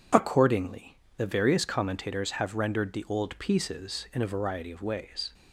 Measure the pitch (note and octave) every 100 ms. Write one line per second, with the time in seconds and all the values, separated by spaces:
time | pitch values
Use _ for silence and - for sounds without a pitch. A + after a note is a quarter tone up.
0 | - - - C#3 C3 G#2+ F#2 - - -
1 | _ - G#2+ G2+ A2 F3+ - - G2 F#2+
2 | - G2 G2 - G2+ A2 G#2+ G#2+ G2+ G#2
3 | - G#2+ G2+ - - G3 - F2 F#2+ -
4 | - C3 G#2+ G2 G2+ F#2 E2+ E2+ G2+ G#2+
5 | - - - - -